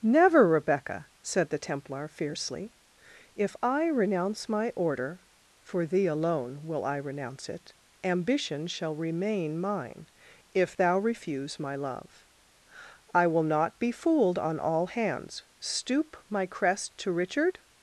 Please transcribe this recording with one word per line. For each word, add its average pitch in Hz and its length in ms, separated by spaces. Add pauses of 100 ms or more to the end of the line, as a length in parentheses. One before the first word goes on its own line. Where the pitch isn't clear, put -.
"Never, 302 440
Rebecca!" 147 640 (120)
said - 300
the 147 80
Templar, 143 480
fiercely. 156 680 (640)
"If 202 260
I 277 240
renounce 214 640
my 220 260
Order, 151 440 (400)
for 175 260
thee 185 220
alone 151 560
will 156 200
I 139 140
renounce 139 500
it, - 280 (280)
Ambition 180 640
shall 160 300
remain 165 640
mine, 175 480 (460)
if 180 220
thou 180 220
refuse 170 600
my 139 160
love; 139 500 (880)
I 175 140
will 165 180
not 156 320
be 240 140
fooled 233 480
on 160 200
all 165 280
hands., - 580 (160)
Stoop - 560 (140)
my 196 180
crest - 520
to 196 120
Richard? 180 480 (240)